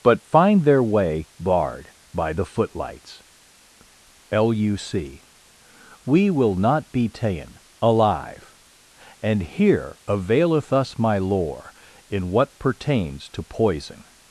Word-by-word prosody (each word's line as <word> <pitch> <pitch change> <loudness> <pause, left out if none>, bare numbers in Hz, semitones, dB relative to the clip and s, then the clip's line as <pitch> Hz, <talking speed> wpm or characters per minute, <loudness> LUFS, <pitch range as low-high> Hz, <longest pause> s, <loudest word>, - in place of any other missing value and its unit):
but 120 -1 +5
find 185 +4 +6
their 140 -3 +6
way 95 -8 0
barred 90 +1 -1 0.2
by - - -3
the - - -3
footlights. - - -7 1.1
L 110 +2 +3
U 105 -2 -1
C. - - -8 0.8
We 175 +9 +4
will 125 - +2
not 115 +12 +1
be 125 -3 0
ta'en 100 - -6 0.2
Alive. 110 -2 +1 0.7
And 105 -2 0
here 195 - +1
availeth 130 - +1
us 135 -1 0
my 110 -3 +1
lore, 95 -2 -3 0.4
In 90 -3 -4
what 130 +7 +1
pertains 120 - -3
to - - -10
poison. - - -3
110 Hz, 115 wpm, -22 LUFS, 100-135 Hz, 1.1 s, find